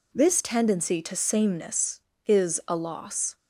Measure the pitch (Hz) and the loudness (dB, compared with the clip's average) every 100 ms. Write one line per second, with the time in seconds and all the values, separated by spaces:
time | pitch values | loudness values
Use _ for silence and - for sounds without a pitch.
0 | _ 180 320 - - 233 226 180 - 170 | _ 2 4 4 0 0 2 0 0 -4
1 | - 190 - 214 214 170 - - - - | -4 -4 -2 2 2 0 -4 -4 -4 -6
2 | _ _ - 208 175 160 - 170 165 156 | _ _ 2 4 4 -4 -4 -4 -4 -10
3 | 208 - - - | -10 -6 -6 -8